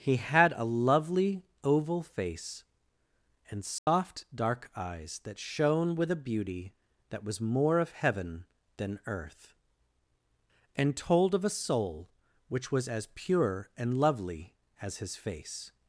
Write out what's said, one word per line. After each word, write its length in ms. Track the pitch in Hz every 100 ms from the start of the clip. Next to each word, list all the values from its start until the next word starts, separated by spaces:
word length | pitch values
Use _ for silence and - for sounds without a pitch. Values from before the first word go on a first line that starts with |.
He 140 | 139
had 360 | 127 - 160 170 131
a 80 |
lovely 760 | 117 117 123 147 156 180 196 190 - _
oval 380 | 139 147 151 175
face, 640 | 160 - 90 80 - - _ _ _ _ _ _ _ _ -
and 140 | 104
soft 580 | - - - 175 180 - -
dark 360 | 120 113 120 - -
eyes 460 | 90 85 78 -
that 160 | 107 101
shone 560 | - - 147 156 170
with 160 | 170 170
a 120 | 175
beauty 520 | 131 110 95 90 92 _ _ _ _
that 160 | 104
was 160 | 104 98
more 380 | 110 127 147 170
of 140 | 165
heaven 520 | - 147 101 87 82 - _ _ -
than 240 | 101 101 -
earth, 480 | 98 76 - - _ _ _ _ _ _ _ _ _ _ _ _
and 200 | - 139
told 380 | 139 - 175 185
of 140 | 190 202
a 100 | -
soul 540 | - 127 98 90 92 _ _ _ _
which 220 | 127 -
was 180 | 135 131
as 200 | 113 -
pure 560 | - - 180 117 95 104
and 220 | - 120 127
lovely 580 | 151 123 90 82 90 _ _ _
as 160 | 101 -
his 180 | 95
face. 560 | - 110 80 - - - _